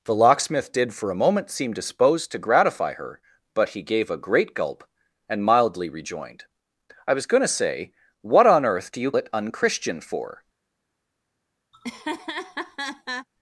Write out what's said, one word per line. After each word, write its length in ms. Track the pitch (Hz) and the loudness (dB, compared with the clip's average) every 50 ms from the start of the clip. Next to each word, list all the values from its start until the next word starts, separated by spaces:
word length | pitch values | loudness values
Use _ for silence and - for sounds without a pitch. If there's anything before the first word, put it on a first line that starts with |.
| _ | _
The 100 | - 110 | -2 2
locksmith 560 | 104 113 120 139 - - - 160 139 - - | 6 6 6 6 4 0 -4 -4 -4 -4 -4
did 240 | - 123 123 120 107 | -2 -2 -2 -2 -4
for 160 | - 110 98 | -6 -6 -4
a 100 | 90 92 | -2 2
moment 300 | 117 170 202 202 196 - | 2 2 2 2 -4 -6
seem 220 | - - 139 117 101 | -8 -6 -6 -6 -6
disposed 580 | 90 - - - - 123 139 165 165 - - | -8 -8 -10 0 4 4 4 4 2 -4 -8
to 80 | - 107 | -10 -8
gratify 540 | 90 107 117 156 196 175 - - 85 76 67 | 0 4 4 4 4 4 0 -2 -6 -6 -6
her, 280 | - 69 62 - _ _ _ _ _ _ _ _ | -10 -14 -14 -14 _ _ _ _ _ _ _ _
but 160 | 110 107 - | 0 0 0
he 140 | - 104 82 | -2 -12 -6
gave 260 | - 110 110 107 - | -2 -2 -2 0 -2
a 80 | 87 | -4
great 380 | 73 - 92 104 151 220 - _ | -8 -2 2 2 2 2 0 _
gulp, 280 | - 85 71 - _ - _ _ _ _ _ _ _ _ - | -4 -4 -4 -6 _ -18 _ _ _ _ _ _ _ _ -8
and 140 | 107 104 101 | -6 -2 2
mildly 460 | 107 117 123 120 110 87 90 90 80 | 4 4 4 4 2 -2 -6 -8 -8
rejoined: 560 | 69 80 76 - 87 78 69 62 64 - - _ _ _ _ _ _ _ _ _ - _ _ | -8 -12 -12 -10 -10 -12 -12 -14 -18 -20 -20 _ _ _ _ _ _ _ _ _ -20 _ _
'I 60 | - 139 | -2 -2
was 140 | 135 127 | -2 0
going 140 | - - 269 | 0 2 2
to 180 | 269 - - - | 2 0 0 -2
say, 320 | - 80 67 69 82 - _ _ _ _ _ _ | -2 -2 -2 -4 -10 -12 _ _ _ _ _ _
what 260 | - 104 127 190 - | -4 4 6 8 8
on 180 | 220 180 151 135 | 8 6 6 4
earth 260 | 117 95 90 - - | 2 0 -2 -4 -8
do 80 | - 127 | -8 -4
you 120 | 120 139 - | -4 0 0
it 140 | 123 - - | -2 -2 -2
unchristian 680 | - 110 104 110 - - - 220 - - - 120 87 78 | -6 -4 -4 -6 -4 -2 -2 -2 -2 -2 -6 -6 -8 -8
for? 420 | - - - 71 58 50 - - _ _ _ _ _ _ _ _ _ _ _ _ _ _ _ _ _ _ _ _ _ _ _ _ _ _ _ _ _ 240 - - - 311 320 - - - 302 320 359 - - - 349 - _ - 277 269 285 - _ - 254 254 269 _ _ _ | -10 -10 -10 -10 -8 -10 -14 -20 _ _ _ _ _ _ _ _ _ _ _ _ _ _ _ _ _ _ _ _ _ _ _ _ _ _ _ _ _ -16 -16 -12 -10 -10 -10 -10 -10 -12 -10 -10 -12 -10 -12 -12 -12 -12 _ -10 -10 -10 -10 -12 _ -10 -10 -10 -10 _ _ _